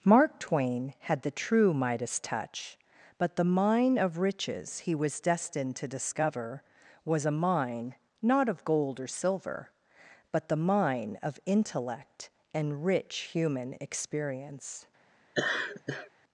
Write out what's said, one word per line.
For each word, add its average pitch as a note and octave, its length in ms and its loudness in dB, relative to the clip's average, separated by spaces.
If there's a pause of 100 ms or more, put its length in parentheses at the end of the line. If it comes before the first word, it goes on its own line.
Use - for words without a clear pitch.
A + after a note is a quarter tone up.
Mark B3+ 360 6
Twain B2+ 600 -2
had D3+ 200 0
the D3+ 80 -4
true G#3 460 4
Midas B2 440 -2
touch; - 560 -6 (440)
but F3 160 0
the F3+ 80 2
mine G#3+ 560 4
of F3 180 0
riches F3 640 -4
he E3+ 160 -2
was D3 240 0
destined C#3+ 560 -2
to C#3 140 -8
discover B2 760 -4 (420)
was D#3 200 0
a D3+ 80 2
mine, C3+ 640 0 (280)
not C4 240 4
of G3 160 -4
gold C#3+ 380 0
or C3 80 -6
silver, - 600 -4 (600)
but - 160 -2
the D#3+ 80 0
mine D3+ 680 2
of D3+ 240 -6
intellect C3 840 -2 (260)
and D3 300 -2
rich - 480 -2
human C#3 480 0
experience. C#3+ 1040 -8 (1500)